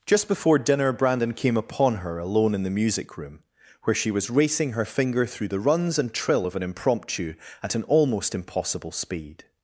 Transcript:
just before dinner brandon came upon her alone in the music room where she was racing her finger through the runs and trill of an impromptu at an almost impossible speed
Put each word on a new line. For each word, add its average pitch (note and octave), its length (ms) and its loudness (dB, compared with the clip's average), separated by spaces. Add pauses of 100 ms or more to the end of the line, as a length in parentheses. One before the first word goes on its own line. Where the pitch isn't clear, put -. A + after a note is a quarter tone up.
just - 220 2
before D#3+ 320 2
dinner C#3 320 2
brandon A#2+ 420 2
came A#2 240 2
upon A#2 400 0
her F2 200 -6
alone G#2 380 2
in F#2+ 80 -2
the F#2+ 60 -2
music G#2 480 -2
room D2 260 -14 (400)
where A2 120 2
she - 160 -2
was G2 180 0
racing C#3+ 440 2
her A2 120 0
finger B2+ 400 0
through G#2+ 220 -6
the F#2+ 120 -2
runs D#3+ 380 2
and B2 160 -2
trill A#2 340 0
of F2+ 100 -4
an F#2 80 -2
impromptu F#2 720 -2 (300)
at - 120 -6
an A2+ 80 -2
almost C3 520 2
impossible F2 560 -6
speed D#2+ 540 -10 (180)